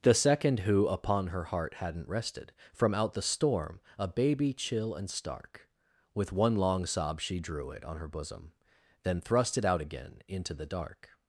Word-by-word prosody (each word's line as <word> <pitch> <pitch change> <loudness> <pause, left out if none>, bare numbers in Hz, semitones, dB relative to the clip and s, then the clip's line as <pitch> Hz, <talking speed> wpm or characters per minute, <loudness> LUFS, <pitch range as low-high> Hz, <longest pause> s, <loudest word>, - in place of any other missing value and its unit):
The 120 - +10
second 145 -1 +5
who 100 +1 +5
upon 100 0 0
her 90 -1 -4
heart 85 -2 -3
hadn't 85 -2 -7
rested 115 +4 -5 0.2
From - - +3
out - - +1
the - - -3
storm, - - +1 0.2
a 100 -1 -2
baby 140 +7 +2
chill 110 -4 -2
and 100 -1 -7
stark, - - -8 0.4
With 100 -2 -2
one 110 +4 +4
long 95 -2 +2
sob 80 -1 -1
she 90 +1 -2
drew 80 -2 -6
it - - -12
on 80 0 -8
her 80 -1 -9
bosom, 80 +2 -10 0.5
Then 90 -1 0
thrust 125 +6 +3
it 120 - +2
out 90 -3 +4
again 75 - -11
into 90 -2 -5
the 75 +1 -8
dark. - - -8
95 Hz, 185 wpm, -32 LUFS, 85-115 Hz, 0.5 s, The